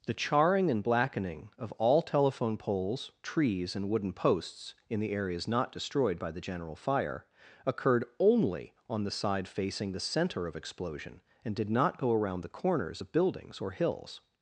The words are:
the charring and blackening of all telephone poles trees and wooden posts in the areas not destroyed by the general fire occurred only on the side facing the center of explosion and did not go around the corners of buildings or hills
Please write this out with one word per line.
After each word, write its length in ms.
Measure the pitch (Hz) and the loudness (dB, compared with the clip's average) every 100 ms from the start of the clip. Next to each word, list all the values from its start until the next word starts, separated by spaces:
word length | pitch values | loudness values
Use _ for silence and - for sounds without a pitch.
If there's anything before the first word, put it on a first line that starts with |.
| - | -4
the 80 | |
charring 560 | 113 - 147 165 196 185 | -4 2 4 6 4 2
and 120 | 110 | 2
blackening 680 | 107 117 135 117 92 80 110 - | 2 2 2 0 -4 -6 -14 -10
of 140 | 113 | -10
all 280 | - 113 151 | 0 4 4
telephone 560 | 170 147 139 - 117 110 | 4 2 2 2 -2 -2
poles 560 | - 98 92 127 - _ | -2 0 0 -4 -8 _
trees 540 | - - 139 92 87 104 | -4 0 2 2 -2 -4
and 140 | 98 | -2
wooden 240 | 110 98 | -2 -2
posts 600 | - 151 92 - - - - _ | 0 2 2 -2 -14 -18 -18 _
in 120 | 110 | -4
the 100 | 107 | -2
areas 360 | 101 98 87 87 | -2 -2 -4 0
not 260 | 120 - | 0 0
destroyed 460 | 85 - 143 120 87 | -6 -4 0 0 0
by 140 | 87 | -4
the 80 | 85 | -6
general 340 | 87 90 82 | -8 -6 -8
fire 520 | 80 - 135 80 65 _ _ - - - | -6 -2 0 -2 -6 _ _ -20 -6 -6
occurred 400 | - 139 120 120 _ | 0 4 4 2 _
only 540 | 196 240 123 82 60 _ - | 4 6 2 0 -8 _ -6
on 160 | 110 | -2
the 60 | 101 | -2
side 360 | - 107 98 92 | -2 0 0 -2
facing 460 | - 98 - 101 | -2 -2 -2 -4
the 80 | 92 | -4
center 460 | - 156 175 - 87 | -2 0 0 -2 -6
of 100 | 80 | -6
explosion 640 | - - 87 73 - - _ _ | -12 -8 -8 -6 -12 -16 _ _
and 100 | 120 | -6
did 140 | 104 104 | -4 0
not 300 | 113 156 - | 2 2 2
go 140 | 127 | 2
around 280 | 113 101 90 | 2 2 -2
the 160 | 85 - | -6 -2
corners 460 | 180 160 82 78 | 0 0 -2 -6
of 120 | 92 | 0
buildings 480 | 151 180 117 - - | 2 2 -2 -14 -8
or 120 | 98 | -8
hills 500 | 92 165 - - - _ _ | 0 -2 -2 -10 -18 _ _